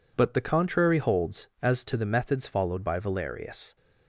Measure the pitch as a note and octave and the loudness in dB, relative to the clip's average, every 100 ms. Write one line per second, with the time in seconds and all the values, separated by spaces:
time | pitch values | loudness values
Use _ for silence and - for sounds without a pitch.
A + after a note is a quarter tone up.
0 | _ - A#2+ C3 - D#3 F3+ - E3+ D#3+ | _ 0 0 0 0 0 2 2 4 4
1 | B2 F#2 E2 - - _ B2 B2+ - A#2+ | 2 2 0 -6 -16 _ 0 0 -2 -2
2 | G#2 A#2 - C3+ - G2+ F2+ F#2 F#2+ F2 | 0 0 0 -4 0 0 0 -2 -2 -2
3 | G2+ F#2+ D2 A#1 - - - _ _ _ | -2 -2 -4 -6 -10 -12 -16 _ _ _